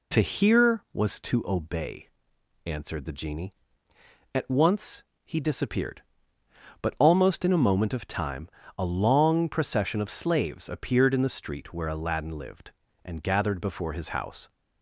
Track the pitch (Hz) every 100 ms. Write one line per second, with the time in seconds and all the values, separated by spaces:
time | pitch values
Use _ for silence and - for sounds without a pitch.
0 | _ - - - 208 233 240 226 _ -
1 | 107 - - 120 - 92 78 82 69 50
2 | - _ _ _ _ _ - 76 - 78
3 | 71 71 78 76 92 _ _ _ _ _
4 | - _ _ - - 131 160 202 - -
5 | _ _ _ 160 147 143 131 - 78 -
6 | _ _ _ _ _ _ - - 110 -
7 | 151 185 185 180 180 180 113 95 107 123
8 | - - 73 67 78 _ - - 90 90
9 | 107 139 156 165 170 - 147 110 95 107
10 | 104 - 175 165 85 - - 85 - 123
11 | 131 127 131 - - 71 - 85 80 80
12 | 82 80 78 78 62 50 - _ _ _
13 | - 82 98 98 104 95 98 - 82 80
14 | 80 - 50 - - _ _ _